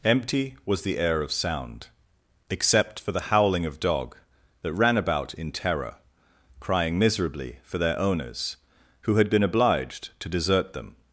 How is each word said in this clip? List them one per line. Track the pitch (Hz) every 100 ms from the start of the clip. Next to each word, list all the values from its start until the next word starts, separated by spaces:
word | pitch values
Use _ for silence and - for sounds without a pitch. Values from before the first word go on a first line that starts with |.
Empty | 110 127 117 139 135 -
was | - 98
the | 98 80
air | 85 80
of | 73
sound | - 87 76 62 57 - _ _ _ _ _ _
except | 95 - 110 - -
for | -
the | 87
howling | - 107 101 90
of | 82 69
dog | 90 76 62 - _ _ _ _
that | 82
ran | 85 117 117
about | 87 76 64
in | - 80
terror, | - - 78 60 - _ _ _ _ _ -
crying | - 92 82 85
miserably | 110 107 85 73 64 -
for | _ 87
their | 82 -
owners | 98 87 62 58 - - _ _ _ _
who | - 107
had | 101
been | 107
obliged | 101 110 120 78 64 - - _
to | 82
desert | 87 82 95 -
them. | 65 53 - _